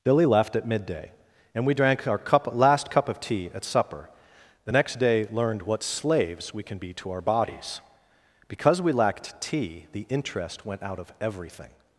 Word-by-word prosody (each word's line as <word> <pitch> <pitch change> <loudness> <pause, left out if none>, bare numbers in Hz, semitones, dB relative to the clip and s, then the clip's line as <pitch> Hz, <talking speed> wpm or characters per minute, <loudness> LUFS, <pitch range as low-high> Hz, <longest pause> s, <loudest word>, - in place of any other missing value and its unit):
Billy 140 +6 +6
left 110 -5 +4
at 115 - -1
midday, 110 -4 -5 0.4
and 115 +2 -2
we 140 - +4
drank 135 -2 +3
our 105 - +2
cup 145 +3 +3
last 140 +3 +5
cup 145 - +2
of - - -4
tea 110 -11 -4
at - - -10
supper; - - -1 0.6
the - - -6
next - - +3
day 115 -4 +3
learned 110 -3 -2
what 110 0 -2
slaves 90 - -1
we 105 -2 -8
can 105 -3 -10
be 90 -1 -11
to 95 - -9
our 90 0 -7
bodies. 110 +4 -1 0.7
Because 160 +5 +3
we 170 -2 +3
lacked 110 -7 0
tea, 85 +1 -5
the 105 +1 -9
interest 135 -4 -5
went 100 -1 -8
out 95 -2 -8
of 90 - -14
everything. 95 - -8
110 Hz, 185 wpm, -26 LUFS, 100-135 Hz, 0.7 s, Billy